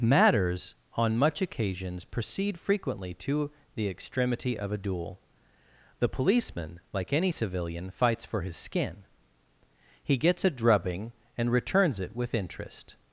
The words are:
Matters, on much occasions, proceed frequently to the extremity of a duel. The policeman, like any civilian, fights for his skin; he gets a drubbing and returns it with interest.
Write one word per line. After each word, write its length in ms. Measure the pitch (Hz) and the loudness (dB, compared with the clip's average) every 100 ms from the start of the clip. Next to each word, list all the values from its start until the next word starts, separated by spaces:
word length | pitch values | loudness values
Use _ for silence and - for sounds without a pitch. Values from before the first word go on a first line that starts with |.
Matters, 680 | 113 147 214 123 90 90 - - _ | 6 6 6 6 2 0 -6 -12 _
on 200 | - 113 | 0 2
much 280 | 113 147 - | 4 2 0
occasions, 600 | 120 - 104 92 92 90 | -6 -2 -2 -2 -6 -6
proceed 540 | - 123 - - 202 175 | -6 -6 -4 -2 -4 -4
frequently 540 | - 202 139 104 92 | -2 0 0 -4 -6
to 360 | 90 - 147 143 _ _ | -6 -4 -2 -2 _ _
the 120 | - 104 | -4 -4
extremity 720 | 87 - - 123 120 127 117 | -4 -6 -2 0 0 -2 -2
of 140 | 101 | -4
a 60 | 107 | -4
duel. 420 | 98 90 87 92 _ _ _ _ _ _ _ _ | -2 -4 -6 -10 _ _ _ _ _ _ _ _
The 100 | 120 | -2
policeman, 720 | - 139 240 - - 80 85 _ | 2 2 2 0 -6 -8 -12 _
like 220 | 98 92 | -4 -2
any 180 | 143 185 | 0 0
civilian, 640 | - 104 90 85 85 92 | 0 -2 -2 -2 -4 -8
fights 340 | - 120 117 | 0 0 0
for 160 | - 104 | -4 -4
his 140 | 87 | -4
skin; 480 | - - 185 113 85 - _ _ _ _ _ _ _ _ _ | -4 -4 -4 -4 -8 -20 _ _ _ _ _ _ _ _ _
he 140 | - | -2
gets 300 | 131 160 180 | 2 4 4
a 40 | 190 | 0
drubbing 640 | 127 117 104 92 87 113 - _ - | 4 6 6 4 -4 -6 -12 _ -2
and 140 | 120 | 2
returns 480 | 123 - 190 180 95 | 2 2 2 2 0
it 160 | 92 | -4
with 180 | 120 120 | -4 -2
interest. 640 | 113 92 - - - - - _ | -2 -2 -8 -12 -12 -16 -20 _